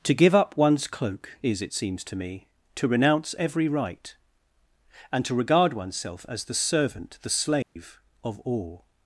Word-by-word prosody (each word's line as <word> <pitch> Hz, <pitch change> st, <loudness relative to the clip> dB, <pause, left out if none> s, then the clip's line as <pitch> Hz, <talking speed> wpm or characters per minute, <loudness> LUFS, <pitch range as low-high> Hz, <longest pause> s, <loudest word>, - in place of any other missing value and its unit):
To 145 Hz, -, +3 dB
give 180 Hz, +5 st, +8 dB
up 200 Hz, -5 st, +4 dB
one's 150 Hz, -1 st, +4 dB
cloak 95 Hz, -1 st, -7 dB
is, 115 Hz, -7 st, -1 dB
it -, -, -7 dB
seems 95 Hz, -4 st, -4 dB
to -, -, -10 dB
me, 95 Hz, 0 st, -9 dB, 0.3 s
to 140 Hz, -, -1 dB
renounce 145 Hz, +5 st, +3 dB
every 165 Hz, -2 st, 0 dB
right, 145 Hz, -4 st, -4 dB, 1.0 s
and 130 Hz, 0 st, 0 dB
to 125 Hz, -, -2 dB
regard 155 Hz, +7 st, +4 dB
oneself 95 Hz, 0 st, -8 dB
as -, -, -7 dB
the -, -, -7 dB
servant, -, -, 0 dB
the -, -, -9 dB
slave, 135 Hz, -, -2 dB, 0.2 s
of 115 Hz, -3 st, -7 dB
all. 90 Hz, -9 st, -6 dB
130 Hz, 165 wpm, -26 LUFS, 100-150 Hz, 1.0 s, give